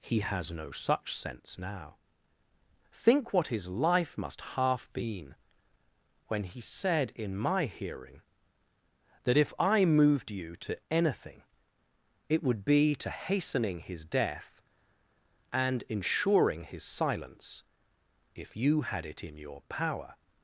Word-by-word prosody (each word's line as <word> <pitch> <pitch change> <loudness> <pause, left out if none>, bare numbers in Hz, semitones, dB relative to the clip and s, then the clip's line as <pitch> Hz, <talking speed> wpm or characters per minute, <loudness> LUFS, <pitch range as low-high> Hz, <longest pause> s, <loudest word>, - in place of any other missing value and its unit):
He 115 -3 0
has 95 -6 -3
no 80 -2 -8
such - - 0
sense 60 +7 -7
now. 95 -4 -9 0.9
Think 240 0 +4
what 180 -4 +3
his 110 -8 -3
life 165 - +1
must - - -6
half 130 -1 -1
been, 95 - -6 0.9
when 105 -2 -2
he 95 +6 -11
said 160 - +2
in 100 -4 -5
my 180 - +1
hearing, 65 - -9 1.0
that 125 +4 +4
if 150 - +4
I 200 -1 +5
moved 150 -7 +5
you 85 -4 -8
to - - -6
anything, 160 -3 0 0.9
it 160 +1 +3
would 120 -8 0
be 145 0 +5
to 135 - -3
hastening 125 - 0
his 80 -2 -8
death, - - -2 0.9
and 130 -1 +1
ensuring 105 - +3
his - - -8
silence, - - -2 0.7
if - - -13
you 145 +7 +3
had 90 - -4
it 75 - -8
in 75 -3 -10
your 75 -2 -13
power! - - -4
120 Hz, 130 wpm, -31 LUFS, 90-150 Hz, 1.0 s, I